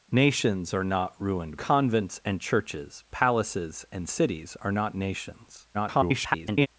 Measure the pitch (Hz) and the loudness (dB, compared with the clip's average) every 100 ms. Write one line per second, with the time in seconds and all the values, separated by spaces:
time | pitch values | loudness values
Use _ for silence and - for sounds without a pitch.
0 | _ 123 143 131 120 95 87 98 95 95 | _ 4 4 4 0 0 -2 -2 0 0
1 | 92 - 98 92 80 76 - 143 135 110 | -2 -4 -2 -2 -4 -8 2 4 4 2
2 | 95 - 104 95 - 113 - 78 73 - | 0 -6 -4 -4 0 0 0 -10 -10 -16
3 | _ - 127 120 104 98 82 - - 98 | _ 2 4 4 0 -4 -6 -10 -12 -10
4 | 85 - - 82 78 - 98 101 107 98 | -8 0 0 0 -8 -6 -2 -2 -2 -2
5 | 98 92 - - - - _ 104 104 143 | -4 -4 -10 -16 -20 -20 _ -4 0 2
6 | - 127 - 82 82 107 139 | 2 0 0 -2 0 2 2